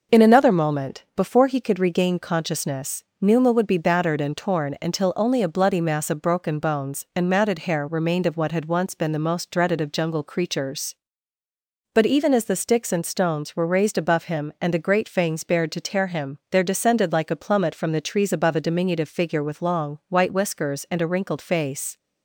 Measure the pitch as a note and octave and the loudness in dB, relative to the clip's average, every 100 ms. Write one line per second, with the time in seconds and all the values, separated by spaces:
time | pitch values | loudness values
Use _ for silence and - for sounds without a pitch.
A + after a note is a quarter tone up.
0 | _ A3+ A3 A#3+ C#4+ F3 D3+ C#3+ C3+ - | _ 6 8 8 8 4 2 -2 -6 -12
1 | _ - F#3+ A#3+ C4+ C4 - F3+ F#3 E3+ | _ -4 2 4 4 0 -2 0 0 2
2 | F3+ F3 - E3 D#3+ D#3+ - C3+ D3 - | 0 -2 -2 -4 -2 -6 -6 -8 -8 -12
3 | _ _ G3 A#3 B3+ A#3 G#3 F#3 F3 F3 | _ _ 2 4 4 2 2 0 2 0
4 | F3 D3 C#3+ D3+ - F3 C#3+ C#3+ E3+ - | 0 -2 -2 -4 -2 -2 -2 -6 -6 -2
5 | F#3+ - A3+ B3+ F3+ F#3 F#3+ F#3 E3 D3+ | -2 0 0 0 0 2 2 2 0 -2
6 | - D3+ E3+ F3 E3+ D3+ D#3+ D3 C3+ C#3 | -4 -2 0 -2 -2 -2 -2 -4 -6 -10
7 | - F#3 F3+ F#3+ G#3+ E3+ F#3 D#3 D3 E3 | -8 -2 0 2 0 -2 -2 -4 -2 -2
8 | E3 F3 F3 D#3+ D#3 E3 D#3 E3+ F#3 - | 0 0 0 -2 -2 -4 -2 -2 -2 -4
9 | D#3 D3+ D#3+ F3 - F3+ F3 D#3+ D3 - | -2 -2 -2 -2 -4 -2 0 0 -2 -4
10 | E3 D#3+ - - F3+ D#3+ C3+ C#3+ - - | -2 -4 -4 -4 -4 -4 -6 -8 -10 -12
11 | _ _ _ _ _ _ _ _ _ A3+ | _ _ _ _ _ _ _ _ _ 2
12 | G#3+ C#4+ D4+ B3+ - F#3+ - A#3 - F3 | 4 4 4 2 2 -4 0 0 0 -4
13 | E3+ - F3 D3+ D3 - E3 F#3 G#3 - | -4 -2 0 0 -4 -4 0 2 2 0
14 | D#3+ E3 - D#3+ D3 - F3 E3+ E3+ G#3 | 0 0 0 -6 -6 -4 -2 -2 0 0
15 | - - E3+ D#3+ - E3+ D#3+ E3+ - G3 | 0 -2 0 -2 -2 0 0 -6 -4 -4
16 | F#3+ E3+ C#3 C#3+ _ F#3 F3+ F#3+ A#3 A#3 | -2 -4 -6 -10 _ 0 0 0 2 2
17 | F#3 D#3+ D#3 E3 - G#3 E3 - E3+ D#3 | 2 0 -2 -6 -2 0 0 -2 -2 -2
18 | - G#3 G3+ E3 E3 D#3 E3 E3+ F#3 E3 | -2 -2 0 0 0 0 -2 -2 0 -2
19 | D3+ - E3+ D#3 D3 D3 E3+ F3 D3 D3+ | -4 -4 -2 -2 -4 -4 -4 -2 -4 -10
20 | _ F3+ F#3 F#3+ G#3 - D3 C#3 - E3+ | _ 0 2 0 -4 -4 -4 -4 -6 -4
21 | E3 F3+ F#3+ D#3 - E3+ C#3+ C3 - - | -2 -2 -4 -6 -2 -2 -2 -6 -10 -12
22 | _ _ | _ _